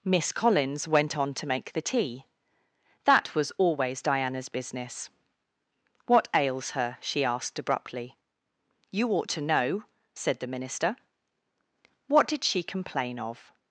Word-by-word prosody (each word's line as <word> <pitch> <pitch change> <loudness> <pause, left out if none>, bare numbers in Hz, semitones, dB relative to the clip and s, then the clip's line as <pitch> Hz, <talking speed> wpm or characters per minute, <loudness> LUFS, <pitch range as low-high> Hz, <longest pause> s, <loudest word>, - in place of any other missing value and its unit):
Miss 185 -5 +2
Collins 145 - +2
went 150 -1 +3
on 140 -1 -1
to - - -5
make 130 -2 -3
the 160 - -2
tea. 135 - -2 0.8
That - - +6
was 150 -1 +1
always 140 -8 +2
Diana's 130 -2 -1
business. 125 -3 -7 1.0
"What 240 -2 +6
ails 130 -2 +1
her?" 125 -2 -2
she 145 - 0
asked 120 -1 -2
abruptly. 125 0 -4 0.7
"You 230 +5 0
ought 210 - 0
to 160 - -2
know," 155 +6 +1 0.3
said - - -1
the 125 - -6
minister. 130 - -2 1.1
"What 300 +1 +6
did 305 -1 -2
she 185 -4 +2
complain 130 -10 -4
of." 115 +2 -9
140 Hz, 135 wpm, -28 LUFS, 130-175 Hz, 1.1 s, That